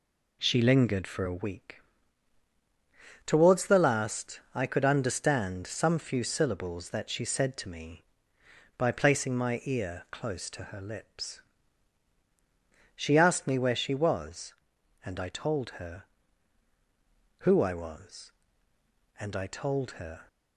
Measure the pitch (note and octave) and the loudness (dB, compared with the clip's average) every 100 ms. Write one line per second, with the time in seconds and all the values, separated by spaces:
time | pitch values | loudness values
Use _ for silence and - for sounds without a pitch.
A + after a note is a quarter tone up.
0 | _ _ _ _ - B2+ A#2 C3 A#2 G2 | _ _ _ _ 0 4 6 6 4 2
1 | - - F#2 F2+ G#2+ F#2 - - _ _ | -4 -6 -4 -4 -6 -8 -16 -20 _ _
2 | _ _ _ _ _ _ _ _ _ _ | _ _ _ _ _ _ _ _ _ _
3 | - - - D#3 E3+ F#3 - G3 D3+ A2 | -20 -18 0 8 8 8 6 6 6 4
4 | G#2+ - - - _ B2+ C3 - C3+ C#3+ | 0 -6 -12 -18 _ -4 -2 2 4 4
5 | B2+ - D3+ C#3 F#2+ F2+ F2+ - E3 E3 | 2 0 2 2 0 -6 -8 0 0 0
6 | - C3 A2+ - D3 G2 F2+ F2 - A2 | -2 -4 -4 -2 -2 -2 -6 -8 -8 -8
7 | - - A#2 - C3+ - G2+ E2 D#2+ E2 | -6 -8 -6 -2 -2 -4 -12 -12 -14 -16
8 | _ _ _ _ _ - _ - B2 - | _ _ _ _ _ -20 _ -2 -2 4
9 | C#3+ C#3 C3 B2 B2 A#2+ - C3 F2+ F2 | 2 2 0 -2 0 -2 -4 -4 -4 -8
10 | - - A#2+ F2 - - F#2 G2+ G2 G#2 | -14 -10 -8 -6 -10 -12 -12 -12 -10 -12
11 | - - - - _ _ _ _ _ _ | -14 -12 -12 -12 _ _ _ _ _ _
12 | _ _ _ _ _ _ _ _ _ - | _ _ _ _ _ _ _ _ _ -8
13 | - D3 F3 E3+ - C3 B2+ A#2 - C3+ | 4 6 6 4 -2 0 0 0 -2 0
14 | E3 G#2+ D2+ E2 - _ _ _ _ _ | 2 0 -6 -12 -16 _ _ _ _ _
15 | - F#2 F#2 - D3+ D3+ A#2+ - F2 F2+ | -12 -8 -8 -6 -4 -2 -4 -10 -12 -12
16 | - _ _ _ _ _ _ _ _ _ | -20 _ _ _ _ _ _ _ _ _
17 | _ _ _ _ F3+ F#3+ G2 F2 E2 D#2 | _ _ _ _ 2 4 2 -2 -8 -12
18 | - - - _ _ _ _ _ _ _ | -18 -20 -20 _ _ _ _ _ _ _
19 | _ - G2+ G2 F#2+ - C#3+ C#3 B2+ - | _ -12 -8 -6 -8 -6 -4 -2 -4 -10
20 | E2 D#2+ - _ _ | -12 -14 -20 _ _